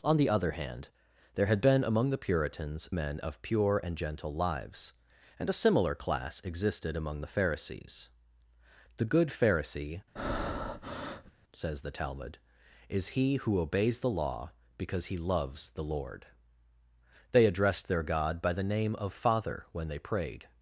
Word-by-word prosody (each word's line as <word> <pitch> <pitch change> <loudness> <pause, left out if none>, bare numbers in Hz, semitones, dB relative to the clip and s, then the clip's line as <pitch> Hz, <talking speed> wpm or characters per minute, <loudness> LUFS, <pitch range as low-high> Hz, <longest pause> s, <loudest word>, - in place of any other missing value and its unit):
On 155 +2 +5
the 145 -2 +5
other 90 -6 +3
hand, 70 -7 -8 0.5
there 100 - +4
had 105 -1 +3
been 135 0 +7
among 115 +2 +3
the 135 - +1
Puritans 80 - -2
men 75 -4 -3
of 80 -1 -7
pure 105 -2 +3
and 85 -1 -4
gentle 75 0 -5
lives, 80 -7 -2 0.4
and - - -5
a - - +5
similar - - +6
class - - -2
existed 85 -2 -1
among 75 -2 -4
the 75 - -10
Pharisees. - - -1 0.9
The - - +1
good 160 +6 +4
Pharisee, 75 - +1 1.5
says 75 -4 -5
the - - -7
Talmud, 65 -1 -6 0.5
is 95 -3 -2
he 135 +1 +3
who 110 -7 +1
obeys 100 +9 +2
the 130 - +1
law 75 -10 -3 0.2
because 90 +5 -3
he 95 - -4
loves 80 -5 -2
the 80 - -6
Lord. 75 -2 -6 1.1
They 125 -2 +10
addressed 100 -2 +4
their 90 -3 +1
god 80 +1 -1
by 90 - +3
the 95 +2 -2
name 105 +2 0
of 100 -3 -5
"Father" 110 +1 0
when 80 -2 -5
they 75 -1 -5
prayed. 75 - -4
90 Hz, 155 wpm, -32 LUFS, 75-105 Hz, 1.5 s, They